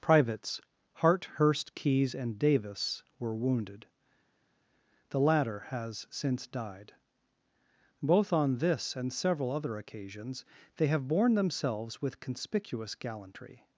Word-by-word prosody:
Privates 130 -10 +4 0.4
Hart, 170 +3 +4
Hurst, 150 -1 +3
Keyes, 135 -3 +2
and 120 -5 -5
Davis 105 -8 +1 0.2
were 115 -2 -3
wounded. 110 -3 -2 1.3
The 135 - 0
latter 140 -9 +3
has 115 -5 -6
since 135 -2 -2
died. 105 -5 -9 1.1
Both 185 +6 +4
on 145 -6 +3
this 165 -1 0
and 130 0 -4
several 145 -4 0
other 145 -6 -3
occasions 105 +4 -10 0.3
they 155 - +3
have 145 -3 0
borne 220 +9 +5
themselves 130 - -1
with 135 -3 -4
conspicuous 125 - -4
gallantry. 105 -6 -11
130 Hz, 120 wpm, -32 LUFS, 110-150 Hz, 1.3 s, borne